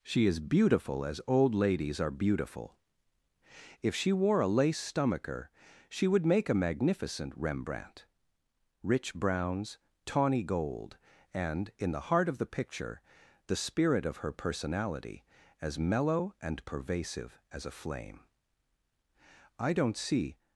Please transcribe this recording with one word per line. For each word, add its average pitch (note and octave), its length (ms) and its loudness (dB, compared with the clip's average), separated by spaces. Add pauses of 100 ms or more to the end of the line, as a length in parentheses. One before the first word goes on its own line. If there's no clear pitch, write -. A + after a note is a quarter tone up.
She - 220 4
is E2+ 140 2
beautiful D#2 640 2
as D2+ 220 -6
old C3 280 4
ladies F2 440 2
are D#2 120 0
beautiful. D2 680 -2 (1040)
If G#2+ 140 0
she - 180 2
wore G3 260 4
a G#2+ 80 4
lace C3+ 320 4
stomacher, D2+ 720 -2 (380)
she - 180 0
would F#3 180 4
make E3 240 4
a A#2+ 60 4
magnificent E2+ 800 0
Rembrandt C#2 720 -6 (760)
rich A2+ 300 0
browns, F#2 640 0 (300)
tawny C3+ 340 2
gold, D#2 560 -4 (380)
and, F2+ 420 -2
in F#2+ 140 -2
the D2 180 -6
heart E3+ 180 4
of C#3 120 -6
the A2+ 80 -2
picture, - 520 -8 (460)
the F#2+ 100 0
spirit C3+ 520 0
of D#2 100 -4
her D#2 140 -4
personality D#2 920 -4 (380)
as D2+ 160 -4
mellow D3 640 0
and D#2+ 240 -6
pervasive D2+ 760 -6 (120)
as C#2+ 120 -10
a B1+ 80 -8
flame. A#1 500 -10 (1400)
I B2+ 140 0
don't C3+ 220 2
see - 420 -2 (180)